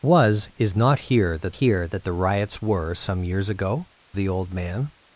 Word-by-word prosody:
Was 105 -11 +5
is 105 -3 0
not 130 +5 +5
here 100 -10 +2
that 90 +3 -7
here 100 -10 +2
that 95 +3 -7
the 90 - -3
riots 100 +4 -1
were 95 -6 -1
some 90 0 -1
years 95 +3 -2
ago?" 105 - -3 0.3
the 100 -1 -1
old 95 -1 -3
man. 95 +10 -4
100 Hz, 185 wpm, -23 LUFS, 90-110 Hz, 0.3 s, Was